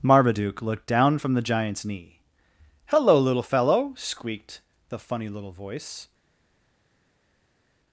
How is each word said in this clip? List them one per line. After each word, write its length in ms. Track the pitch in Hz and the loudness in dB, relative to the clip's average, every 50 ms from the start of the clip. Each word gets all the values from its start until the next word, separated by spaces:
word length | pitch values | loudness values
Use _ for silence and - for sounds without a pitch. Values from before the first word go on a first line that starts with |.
| - | 6
Marmaduke 600 | 131 135 139 131 120 107 104 104 101 - - 117 | 8 6 6 6 4 2 0 -2 -4 -4 -6 -6
looked 240 | 110 110 107 _ | -6 -6 -6 _
down 320 | - 120 117 131 143 151 | 0 2 4 4 4 2
from 160 | 143 - 135 131 | 0 -2 0 -2
the 80 | 123 | -2
giant's 420 | 113 113 117 113 110 107 101 - - | 0 0 -2 -2 -2 -4 -6 -8 -8
knee. 380 | 104 104 92 85 82 _ _ _ _ _ _ _ _ _ _ - _ _ _ _ | -8 -8 -10 -12 -18 _ _ _ _ _ _ _ _ _ _ -20 _ _ _ _
"Hello, 340 | - - 311 277 214 165 139 | 0 0 2 6 6 6 6
little 240 | 135 131 127 123 | 4 2 0 -2
fellow," 520 | 113 - - 131 123 139 175 233 277 285 262 | -2 0 0 2 2 2 2 0 0 -4 -10
squeaked 680 | - - - - - - 117 110 104 _ - - - _ _ _ _ _ _ | -12 -10 -12 -10 -8 -8 -10 -10 -10 _ -20 -20 -20 _ _ _ _ _ _
the 80 | 127 | -14
funny 300 | 110 - - 123 113 110 | -14 -8 -8 -6 -6 -6
little 240 | 107 101 104 101 98 | -8 -8 -10 -12 -12
voice. 560 | 87 95 101 98 110 151 - - - - - _ _ _ _ _ _ _ _ _ _ _ _ _ _ _ _ _ _ _ _ _ _ _ _ _ _ _ _ _ _ _ _ _ _ _ _ _ | -14 -14 -12 -10 -10 -12 -12 -12 -14 -16 -18 _ _ _ _ _ _ _ _ _ _ _ _ _ _ _ _ _ _ _ _ _ _ _ _ _ _ _ _ _ _ _ _ _ _ _ _ _